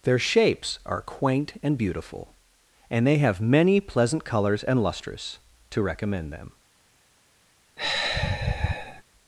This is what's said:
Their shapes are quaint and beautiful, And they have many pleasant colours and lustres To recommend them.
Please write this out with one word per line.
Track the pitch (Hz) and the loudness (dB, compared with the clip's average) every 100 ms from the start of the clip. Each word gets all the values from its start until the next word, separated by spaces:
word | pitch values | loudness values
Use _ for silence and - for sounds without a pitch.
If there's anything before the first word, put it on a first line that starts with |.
Their | - 127 | 2 0
shapes | - 226 208 101 - - | 2 4 4 2 -6 -10
are | - - | -6 -6
quaint | - - 135 131 147 - | -6 -2 0 0 -2 -4
and | 143 139 | -2 0
beautiful, | 101 - - - - _ _ _ _ _ _ | -2 -4 -8 -14 -16 _ _ _ _ _ _
And | 117 | 2
they | 127 151 | 4 4
have | 135 95 | 4 2
many | 113 143 180 196 | 4 4 6 4
pleasant | 196 123 117 156 | 2 2 2 0
colours | - 110 101 104 | 0 0 2 0
and | - 127 | 2 2
lustres | 98 - - - - - _ _ _ | 2 -2 -10 -12 -12 -14 _ _ _
To | - | -2
recommend | 98 90 107 95 78 | -2 -2 -4 -4 -6
them. | 73 - _ _ _ _ _ _ _ _ _ _ _ _ - - - - - - - - - - - - - _ _ | -10 -16 _ _ _ _ _ _ _ _ _ _ _ _ -10 -6 -4 -4 -2 -2 -2 -2 -2 -2 -4 -10 -18 _ _